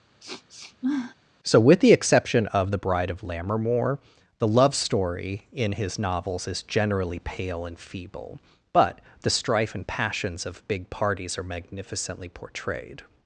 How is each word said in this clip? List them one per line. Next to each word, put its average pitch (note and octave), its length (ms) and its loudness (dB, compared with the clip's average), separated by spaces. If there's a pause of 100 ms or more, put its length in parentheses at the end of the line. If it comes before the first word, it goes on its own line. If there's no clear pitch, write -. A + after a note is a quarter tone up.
(1400)
So, - 140 6
with C3+ 220 8
the A#3+ 120 8
exception B2 560 4
of G2 220 2
The G2 80 -2
Bride F2+ 320 0
of E2+ 120 -8
Lammermoor, A2 760 -2 (400)
the A#2 80 2
love B2 300 6
story F#2+ 760 -2
in A2 200 0
his F#2+ 260 -4
novels F#2 480 -2
is F#2 160 -6
generally F#2+ 560 0
pale F2 480 -6
and E2+ 100 -10
feeble; - 640 -12 (320)
but G#2+ 280 4 (220)
the A#2 80 2
strife A2 440 0
and F2+ 100 -8
passions G#2+ 600 -4
of F#2 220 -12
big F#2+ 200 -4
parties F#2+ 480 -2
are F#2 80 -6
magnificently F#2 840 -8
portrayed. - 760 -10 (240)